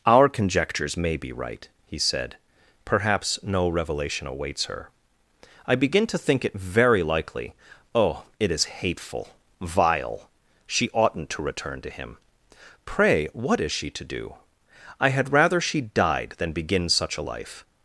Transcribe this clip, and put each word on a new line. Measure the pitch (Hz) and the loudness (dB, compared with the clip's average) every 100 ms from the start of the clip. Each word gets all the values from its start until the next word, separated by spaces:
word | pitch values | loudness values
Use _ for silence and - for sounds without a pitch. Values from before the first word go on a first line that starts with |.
"Our | - 120 139 | 8 6 6
conjectures | - 98 87 80 - 73 - | 4 0 2 0 -4 -4 -2
may | 85 | -2
be | 78 65 | -2 -6
right," | 62 60 57 - _ | -8 -10 -10 -18 _
he | _ 76 | _ -4
said. | - 67 62 - _ _ _ _ | -2 -2 -8 -12 _ _ _ _
"Perhaps | - 107 107 101 - - | -2 0 2 0 0 -6
no | 107 95 90 | -2 0 2
revelation | 85 80 73 73 - 71 | 0 -2 -4 -4 -6 -8
awaits | 67 71 71 | -8 -8 -6
her." | - 50 - _ _ _ _ _ - - - | -6 -8 -14 _ _ _ _ _ -20 -12 -2
"I | 127 | 2
begin | 139 190 226 | 4 2 2
to | 170 | -2
think | - 135 - | 0 0 0
it | |
very | 95 92 98 123 104 | -6 0 4 6 4
likely. | 78 80 - - 58 _ - - _ | 4 0 -2 -10 -10 _ -20 -20 _
Oh, | 120 95 - - _ | 2 2 0 -12 _
it | 101 | -2
is | 78 - - | 0 -2 -2
hateful, | 95 82 - 60 50 _ _ _ | -4 -4 -8 -10 -10 _ _ _
vile! | 90 87 85 80 60 53 - _ _ _ - | -2 4 4 4 -2 -10 -14 _ _ _ -6
She | - 120 | -2 0
oughtn't | 113 110 87 76 | 2 2 2 -8
to | - | -6
return | 71 - 71 67 | -6 -6 -10 -10
to | 65 | -10
him." | - 60 60 _ _ _ - - - - | -12 -14 -16 _ _ _ -20 -20 -18 -8
"Pray, | - 208 98 73 | 0 4 4 0
what | - 127 226 | -4 -2 0
is | 76 | 0
she | - 71 | -4 -6
to | - | -10
do?" | 80 64 53 - _ _ _ - - - | -10 -8 -8 -14 _ _ _ -20 -20 0
"I | 135 | 2
had | 135 170 | 2 2
rather | 143 170 175 | 4 4 2
she | - 151 | 0 -4
died | 113 - 87 67 57 - | -2 2 2 2 -4 -6
than | 85 | -4
begin | 80 80 95 85 | -4 0 0 2
such | - 82 - | 0 0 -6
a | |
life!" | 69 58 50 - - _ | -6 -8 -12 -16 -20 _